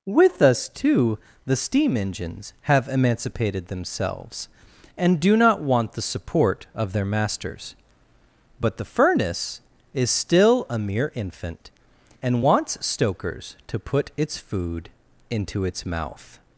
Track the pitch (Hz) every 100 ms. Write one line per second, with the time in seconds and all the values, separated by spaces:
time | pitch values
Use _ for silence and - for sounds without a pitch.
0 | - 226 370 - 139 123 - - 285 262
1 | 117 107 _ _ - 131 - 269 302 123
2 | 98 92 85 95 - _ - 139 135 131
3 | 127 117 - - 107 95 87 92 90 -
4 | 92 92 - - - _ - - - -
5 | 180 170 180 220 233 208 147 123 110 -
6 | - 110 - 170 110 - - - 104 104
7 | 98 107 107 - 78 - - - _ _
8 | _ _ _ _ _ _ 113 - 104 -
9 | 311 359 90 - - - _ _ _ 139
10 | 123 - - 175 214 247 - 117 101 101
11 | 147 123 98 - 123 117 - _ _ _
12 | _ _ 131 123 135 226 311 - - -
13 | 113 90 87 - - - - 107 - 139
14 | - - 151 - - 98 85 85 - _
15 | _ _ _ 113 98 104 92 - 95 82
16 | 76 - - - _